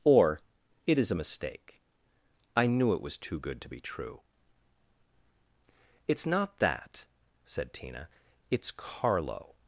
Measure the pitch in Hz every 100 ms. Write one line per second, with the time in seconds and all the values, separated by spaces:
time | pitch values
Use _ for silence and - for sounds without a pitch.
0 | 151 131 82 78 _ _ _ _ - 143
1 | 113 90 76 - 67 - - _ _ _
2 | _ _ _ _ _ - 120 123 123 95
3 | 69 - - 80 67 65 - - - -
4 | 60 62 _ _ _ _ _ _ _ _
5 | _ _ _ _ _ _ _ _ _ _
6 | - 147 160 180 202 _ 90 67 - -
7 | - _ _ _ - - 65 - 65 60
8 | - _ _ _ _ 123 - - - -
9 | 120 95 69 53 - -